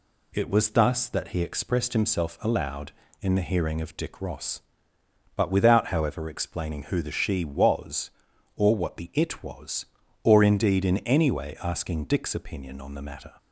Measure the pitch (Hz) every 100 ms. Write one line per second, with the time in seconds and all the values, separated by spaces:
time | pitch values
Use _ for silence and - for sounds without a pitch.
0 | _ _ _ - 76 104 - - 110 127
1 | - 95 - 92 85 - - 123 - 113
2 | 107 - 82 - 110 110 71 71 73 _
3 | _ _ 95 95 76 90 80 80 80 -
4 | 80 - 95 76 - - _ _ _ _
5 | _ _ _ - 87 95 113 117 - 85
6 | 78 82 80 76 - - 78 76 71 90
7 | 76 - - 95 80 73 110 82 80 -
8 | - _ _ _ _ - 104 110 85 -
9 | 85 - 165 - 78 - 67 - - _
10 | _ _ - 107 104 101 107 95 92 92
11 | - 147 156 73 71 - 87 85 - 82
12 | 71 143 - - - 73 67 67 67 71
13 | 71 67 - - _